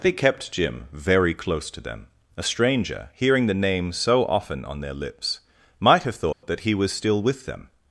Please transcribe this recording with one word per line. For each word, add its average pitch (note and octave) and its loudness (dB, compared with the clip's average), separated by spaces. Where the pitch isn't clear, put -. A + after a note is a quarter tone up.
They F#3 4
kept C3+ 0
Jim A#1 -2
very E2+ 2
close D#2+ -4
to - -16
them. A1 -12
A F#2 -8
stranger, F#2+ -2
hearing B2+ 2
the G2 2
name F2+ -2
so A#2+ 2
often D#2 -2
on C#2+ -8
their C#2+ -6
lips, - -8
might D3 6
have A#2 -6
thought - -4
that F2 -4
he A2 0
was G2 2
still G#2 0
with B2+ -2
them. G1+ -12